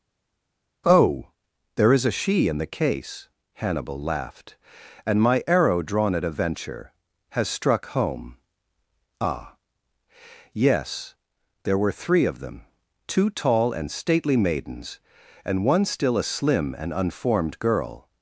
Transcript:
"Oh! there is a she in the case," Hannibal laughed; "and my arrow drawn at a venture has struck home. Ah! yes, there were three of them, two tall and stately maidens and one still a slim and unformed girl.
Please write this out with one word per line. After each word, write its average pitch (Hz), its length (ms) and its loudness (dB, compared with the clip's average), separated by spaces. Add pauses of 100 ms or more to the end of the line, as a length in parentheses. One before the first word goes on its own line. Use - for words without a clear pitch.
(880)
"Oh! 104 420 4 (480)
there 113 180 6
is 123 100 0
a 117 60 2
she 190 360 0
in 76 120 0
the 78 80 -2
case," - 600 -6 (280)
Hannibal 71 440 -4
laughed; 73 560 -6 (520)
"and 107 120 2
my 120 280 4
arrow 143 340 2
drawn 101 340 0
at 82 80 0
a 85 60 -2
venture 78 640 -4 (360)
has 117 200 -2
struck - 380 0
home. 64 520 -4 (840)
Ah! 76 340 -4 (960)
yes, 107 640 0 (480)
there 98 140 0
were 101 160 2
three 170 320 0
of 67 160 -4
them, 60 220 -12 (440)
two 196 220 2
tall 120 420 0
and 76 220 -6
stately 165 420 0
maidens 71 640 -2 (460)
and 95 180 0
one 170 220 4
still 127 320 -2
a 92 60 0
slim 101 540 -2
and 80 160 -6
unformed 90 680 -2
girl. 69 480 -4 (120)